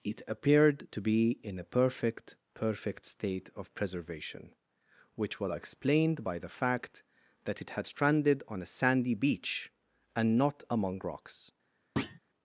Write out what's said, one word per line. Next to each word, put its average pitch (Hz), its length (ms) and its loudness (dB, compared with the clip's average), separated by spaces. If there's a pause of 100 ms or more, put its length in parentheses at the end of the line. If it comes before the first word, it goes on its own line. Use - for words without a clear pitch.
It - 240 -6
appeared 147 640 4
to - 80 -6
be 110 420 2
in 95 160 -8
a 87 60 -10
perfect - 720 0 (160)
perfect 107 520 -4
state 95 500 -6
of - 200 -12
preservation, 87 760 -8 (640)
which - 260 -4
was 95 120 -2
explained 151 720 0
by 90 160 -4
the 87 120 -8
fact - 520 -2 (440)
that 104 160 -4
it - 100 -10
had 101 160 -4
stranded 147 640 4
on 98 120 -6
a 85 60 -6
sandy 127 480 2
beach, - 560 -2 (440)
and 113 220 4
not 139 320 2
among 95 360 0
rocks. - 480 -10 (920)